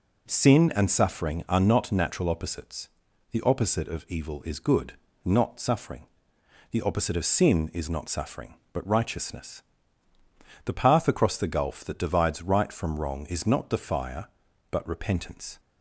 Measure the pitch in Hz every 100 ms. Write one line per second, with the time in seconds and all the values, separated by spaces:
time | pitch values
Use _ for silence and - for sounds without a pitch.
0 | _ _ - - 143 143 165 101 98 -
1 | 101 - 78 82 - 92 98 117 - 98
2 | 82 - 87 82 - - - - - _
3 | _ _ _ 117 - - 117 - 76 80
4 | - 85 76 73 80 76 - 120 - -
5 | _ _ 87 107 - - - 117 - 65
6 | - _ _ _ _ - _ 113 101 -
7 | - 85 - - 180 87 78 87 78 80
8 | - - - - 60 - _ 87 95 110
9 | 120 - - - - - _ _ _ _
10 | _ _ _ _ - - - - 131 160
11 | - - 107 - 90 80 69 - - -
12 | 85 85 82 76 85 98 104 - 82 76
13 | 73 69 73 85 110 139 - 113 - 73
14 | 64 65 - _ _ _ _ 87 - 82
15 | - 92 - - - - _ _